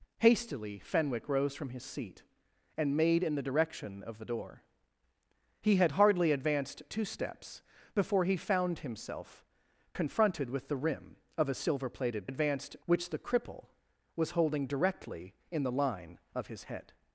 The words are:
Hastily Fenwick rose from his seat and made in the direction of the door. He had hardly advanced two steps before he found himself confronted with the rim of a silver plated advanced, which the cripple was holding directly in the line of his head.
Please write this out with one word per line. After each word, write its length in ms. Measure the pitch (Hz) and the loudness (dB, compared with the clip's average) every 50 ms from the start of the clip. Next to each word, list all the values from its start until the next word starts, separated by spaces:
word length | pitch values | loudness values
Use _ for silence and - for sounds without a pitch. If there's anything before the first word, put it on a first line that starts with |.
| - _ _ _ | -20 _ _ _
Hastily 600 | - 233 240 - - - 147 117 107 104 101 101 | 6 6 6 6 0 -6 -6 -6 -6 -6 -8 -10
Fenwick 480 | - - - 170 156 143 123 117 - | -8 -2 0 0 2 2 -2 -4 -2
rose 280 | - 139 135 139 143 139 | 0 0 0 0 0 -2
from 140 | - 151 127 | -6 -8 -8
his 140 | 127 123 - | -8 -10 -12
seat 400 | - - 151 120 92 - - - _ _ _ _ _ _ _ _ _ _ | -10 -8 -8 -8 -8 -10 -18 -20 _ _ _ _ _ _ _ _ _ _
and 200 | - 151 143 139 | -2 0 0 2
made 260 | 156 160 170 170 170 170 | 4 4 4 4 4 2
in 120 | 156 151 | 0 -2
the 80 | 143 123 | -2 -2
direction 600 | 131 127 151 160 160 - - 143 101 98 98 - | 0 2 2 2 2 -2 -10 -8 -8 -8 -8 -10
of 140 | 113 110 | -10 -10
the 80 | 110 110 | -10 -6
door. 380 | 101 120 113 95 92 92 - _ _ _ _ _ _ _ _ _ _ _ _ _ _ _ _ _ _ _ _ | -4 -4 -4 -4 -8 -12 -18 _ _ _ _ _ _ _ _ _ _ _ _ _ _ _ _ _ _ _ _
He 140 | - 214 208 | 2 4 6
had 180 | 180 185 156 135 | 6 4 4 6
hardly 380 | 175 202 208 196 180 175 160 | 6 6 6 6 4 4 4
advanced 520 | 147 135 131 151 147 143 135 - - - - _ | 2 2 2 0 0 0 -2 -4 -10 -16 -14 _
two 160 | - 214 220 | -4 -4 -4
steps 560 | - - - 123 - - - - - - - _ _ _ - - - _ | -4 -4 -6 -6 -6 -6 -12 -16 -18 -18 -18 _ _ _ -20 -20 -4 _
before 320 | 208 185 - 208 190 175 | -2 0 2 2 2 4
he 120 | 180 196 | 2 0
found 420 | 170 - - 196 185 180 180 170 - | 0 0 0 2 2 2 0 -2 -4
himself 680 | - 135 113 - - - 80 78 87 - - - _ _ _ _ _ _ _ _ _ _ _ | -4 -8 -8 -8 -8 -8 -8 -8 -8 -12 -18 -20 _ _ _ _ _ _ _ _ _ _ _
confronted 560 | - 165 143 - - 220 202 175 - 139 120 | -2 -2 -2 4 4 4 4 4 0 -4 -2
with 180 | 123 135 - | -2 -6 -2
the 100 | - 143 | -4 -4
rim 400 | 131 139 160 131 - - 87 - _ _ _ _ | 0 0 -2 -2 -2 -6 -18 -20 _ _ _ _
of 120 | - 151 135 | 0 0 0
a 60 | 131 | 0
silver 340 | - - 175 147 131 131 123 | -2 0 -2 0 0 -2 -6
plated 420 | - - 135 123 110 107 95 | -4 -2 -2 -2 -2 -2 -6
advanced, 520 | - 131 131 151 147 143 135 - - - - _ | -6 -2 -2 0 0 0 -2 -6 -12 -16 -14 _
which 240 | - 170 175 - - | 0 0 0 0 -6
the 80 | - | -8
cripple 500 | - - - - 233 - - 87 - - _ _ _ _ _ _ _ _ _ _ | -8 -2 0 0 0 0 -2 -14 -14 -16 _ _ _ _ _ _ _ _ _ _
was 160 | - 160 156 | -2 -2 0
holding 340 | - 170 165 151 143 147 139 | 2 2 2 2 2 0 -2
directly 680 | 123 143 135 165 190 185 - - 117 98 85 87 98 _ _ _ _ | -2 0 0 0 0 0 -4 -10 -10 -8 -8 -10 -12 _ _ _ _
in 120 | 175 156 139 | -2 0 0
the 80 | 127 | 0
line 480 | 123 131 143 131 107 90 85 82 87 - _ _ _ | 2 2 0 0 0 -4 -10 -14 -16 -18 _ _ _
of 140 | 127 110 | -6 -6
his 160 | - 117 104 - | -6 -10 -12 -8
head. 300 | - 123 - - - _ _ _ _ | -10 -10 -10 -10 -14 _ _ _ _